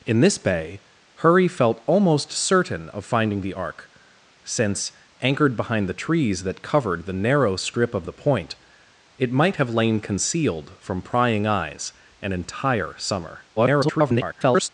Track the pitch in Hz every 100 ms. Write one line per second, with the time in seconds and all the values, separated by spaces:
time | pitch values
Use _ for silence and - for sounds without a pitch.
0 | - 113 175 - 104 87 80 98 _ _
1 | _ - 165 180 180 - 120 117 - 180
2 | 190 151 - - - 185 180 - 80 104
3 | - 120 110 101 95 90 82 - - -
4 | _ _ _ _ - - 107 95 - -
5 | _ _ 127 139 147 113 107 110 92 92
6 | - 165 123 90 92 - - 151 113 85
7 | 87 95 110 143 117 92 - 120 120 98
8 | 82 - 147 120 78 - _ _ _ _
9 | _ - 127 127 175 196 123 113 113 110
10 | - 95 - 170 135 82 71 - - 92
11 | - 120 123 107 107 101 78 71 - -
12 | _ _ 101 92 87 - 135 117 78 -
13 | - 98 82 - - 110 120 143 135 -
14 | 147 120 87 - 135 135 -